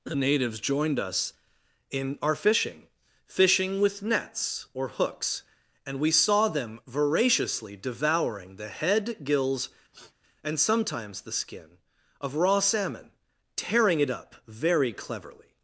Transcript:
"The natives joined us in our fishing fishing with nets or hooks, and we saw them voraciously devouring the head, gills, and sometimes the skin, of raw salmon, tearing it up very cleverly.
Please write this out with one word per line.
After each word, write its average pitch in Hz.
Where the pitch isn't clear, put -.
"The -
natives 131
joined 143
us 95
in 135
our 151
fishing 127
fishing 190
with 202
nets -
or 131
hooks, -
and 139
we 156
saw 208
them 120
voraciously 143
devouring 117
the 107
head, 202
gills, 135
and 151
sometimes 131
the 107
skin, 85
of 135
raw 190
salmon, 190
tearing 202
it 131
up -
very 131
cleverly. -